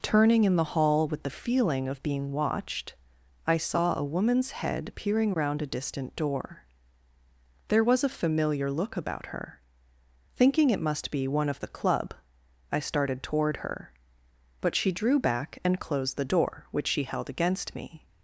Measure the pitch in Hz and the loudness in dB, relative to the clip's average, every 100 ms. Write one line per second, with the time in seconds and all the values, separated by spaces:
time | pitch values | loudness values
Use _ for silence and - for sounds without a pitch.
0 | - 214 220 226 208 175 160 165 156 151 | 4 6 6 6 6 4 2 2 4 4
1 | 156 151 - - - 254 208 131 131 139 | 0 -2 -6 -6 -2 2 2 0 -2 -4
2 | 151 139 139 139 147 - - - - - | -2 -2 -2 -2 -2 -2 -6 -10 -10 -18
3 | _ _ _ _ - 165 - 175 175 - | _ _ _ _ 0 0 2 0 0 0
4 | 143 165 220 247 254 - 143 131 156 - | -2 0 2 2 0 -2 -2 -2 -6 -6
5 | 202 214 220 175 147 147 147 120 - - | -2 0 0 0 0 -2 -4 -4 -6 -6
6 | 131 - 151 135 - 165 _ _ _ _ | -8 -4 -2 -2 -6 -14 _ _ _ _
7 | _ _ _ _ _ _ - 214 226 247 | _ _ _ _ _ _ 2 2 4 4
8 | 269 - 165 156 151 143 139 139 214 - | 2 0 0 2 2 0 0 -2 -2 -4
9 | - 80 - - - - _ _ _ _ | -6 -8 -8 -10 -10 -14 _ _ _ _
10 | _ _ _ - 254 294 294 220 156 151 | _ _ _ 4 4 6 2 2 0 -2
11 | - 139 135 147 147 139 - - 190 143 | -4 -4 0 0 0 -2 -8 -2 0 0
12 | - - _ _ _ _ _ 147 - 151 | -2 -10 _ _ _ _ _ -4 -2 -2
13 | 139 131 - 151 151 151 - - - _ | -2 -4 -2 0 0 -2 -6 -8 -12 _
14 | _ _ _ _ _ _ 180 - 190 175 | _ _ _ _ _ _ -2 0 -2 0
15 | 220 285 151 120 139 - 180 185 - 139 | 0 2 2 -2 -6 -2 0 0 0 -2
16 | 131 - 139 185 143 - - 151 - - | -2 -4 0 2 2 -4 -6 -4 -2 -2
17 | 135 127 127 131 170 185 - - - 156 | -2 -4 -6 0 0 0 -4 -8 -12 -16
18 | _ _ | _ _